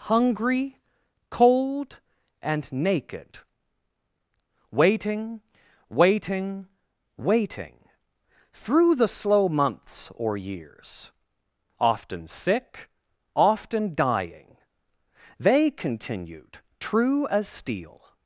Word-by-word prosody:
Hungry, 250 Hz, +4 st, +1 dB, 0.5 s
cold, 265 Hz, +3 st, +3 dB, 0.4 s
and 150 Hz, -3 st, -3 dB
naked 150 Hz, +3 st, -3 dB, 1.3 s
waiting, 210 Hz, -, +1 dB, 0.5 s
waiting, 195 Hz, +1 st, +1 dB, 0.5 s
waiting, 210 Hz, 0 st, -1 dB, 0.8 s
through 335 Hz, +2 st, +4 dB
the 240 Hz, -5 st, +3 dB
slow 205 Hz, -1 st, +2 dB
months 145 Hz, -3 st, -2 dB
or 110 Hz, -3 st, -3 dB
years 95 Hz, -6 st, -12 dB, 0.7 s
often 100 Hz, -7 st, -1 dB
sick, 195 Hz, -, -3 dB, 0.5 s
often 215 Hz, -2 st, +2 dB
dying, -, -, -2 dB, 0.8 s
they 300 Hz, +3 st, +5 dB
continued 110 Hz, -, -8 dB, 0.2 s
true 265 Hz, +6 st, +1 dB
as 205 Hz, -3 st, 0 dB
steel. 95 Hz, -, -9 dB
200 Hz, 70 wpm, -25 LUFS, -, 1.3 s, they